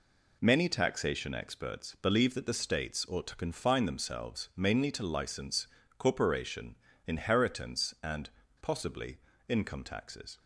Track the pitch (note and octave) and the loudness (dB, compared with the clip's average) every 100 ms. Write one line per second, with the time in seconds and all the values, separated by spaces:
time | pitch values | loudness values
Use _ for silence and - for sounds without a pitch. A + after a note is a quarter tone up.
0 | _ _ _ _ G#2 C#3 F3 - F2 - | _ _ _ _ 6 6 4 2 0 2
1 | D2 C#2+ C#2+ B1 - - B1 - - - | -2 -2 -4 -6 -8 -8 -6 -6 -12 -2
2 | F#2+ G#2+ B2+ B2 A#2+ A#2 - D#2+ B1 - | 2 4 4 2 -4 -4 0 0 0 -6
3 | - F2 - - F2 - B2 C3 F#2+ C2+ | -4 -4 -4 -6 -6 0 2 4 2 -2
4 | - B1 A#1 - - - F#2+ A#2+ C#3+ B2+ | -4 -4 -6 -10 -10 0 4 4 2 -2
5 | F#2+ D2 C2+ - C#2 - - - _ _ | -2 -2 -2 -6 -4 -4 -6 -20 _ _
6 | C3 C3 G#2 C2+ B1+ - A#1 - _ _ | 2 6 2 2 -2 -8 -10 -14 _ _
7 | - D#2+ - A#2 A#2 - A#1+ B1 - - | -4 -2 4 4 4 0 -6 -4 -6 -6
8 | E2 D2+ C#2 - _ _ - D3+ E2 C2 | -6 -6 -8 -16 _ _ -4 -2 -4 -4
9 | A#1+ C#2+ _ _ - A#2 - C#2 - G1+ | -8 -10 _ _ 0 0 0 -4 -6 -10
10 | - - - - | -10 -16 -14 -16